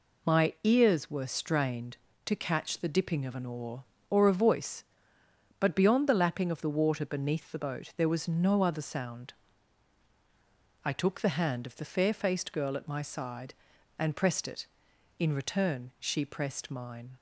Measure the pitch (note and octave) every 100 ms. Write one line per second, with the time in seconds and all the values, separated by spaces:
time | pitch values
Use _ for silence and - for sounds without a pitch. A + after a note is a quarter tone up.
0 | _ _ - D#3+ D#3+ - G#3+ B3 A#3 E3
1 | - D3 C3 - - D#3 C3+ A#2+ A#2+ -
2 | _ _ - G#3+ - E3 - - E3+ D3
3 | F#3+ D3+ C3 B2+ B2+ A#2+ A#2 B2 - _
4 | _ G3+ G3+ F#3 A3+ D3 - - _ _
5 | _ _ _ _ _ _ F#3+ F3 F#3+ B3+
6 | C#4+ G#3+ F3 - F3+ D#3+ D#3 D3 D#3 D3+
7 | D3 C#3+ C#3 D#3 - D#3 C#3+ B2+ - -
8 | D#3+ D#3+ - E3 F#3 G3+ F#3 D3+ - C#3+
9 | A#2+ A#2+ B2 _ _ _ _ _ _ _
10 | _ _ _ _ _ _ _ _ D3 C3+
11 | F#3 - G3+ C#3 E3 B2 B2 - D#3 -
12 | F#3+ A3 F#3+ F3+ - D#3 C#3 C3+ - D3
13 | D3 - B2+ B2 C3 - _ _ _ -
14 | D#3 D3 F#3+ - - - - _ _ _
15 | _ _ D#3+ C#3 - G3 F#3+ C3 B2 _
16 | - - C#3 - C#3+ - - C3 B2 A#2+
17 | B2 B2+